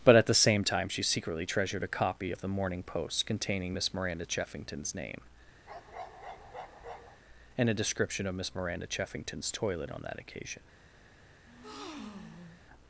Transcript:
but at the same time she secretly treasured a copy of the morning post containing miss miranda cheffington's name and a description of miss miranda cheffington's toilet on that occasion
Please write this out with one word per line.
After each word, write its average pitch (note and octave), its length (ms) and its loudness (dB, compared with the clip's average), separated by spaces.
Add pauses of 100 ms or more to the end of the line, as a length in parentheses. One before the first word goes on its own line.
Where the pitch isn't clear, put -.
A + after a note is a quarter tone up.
but B2 120 12
at A2+ 100 10
the A#2 80 6
same G#2+ 300 8
time F#2 260 0
she - 140 -2
secretly F2+ 420 0
treasured F#2+ 400 0
a F#2 40 -6
copy F#2 440 0
of F2+ 100 -4
the F#2+ 80 -4
morning F#2+ 360 0
post - 420 -2
containing F#2+ 500 0
miss F2 200 -2
miranda F2 320 -2
cheffington's - 680 -6
name C2 280 -8 (2250)
and A#2+ 120 4
a A2 40 2
description G2+ 520 0
of F#2 100 -2
miss F#2 180 -6
miranda F2 320 -4
cheffington's - 640 -6
toilet F2 400 -2
on G1+ 140 -8
that G1+ 160 -8
occasion - 420 -12 (2250)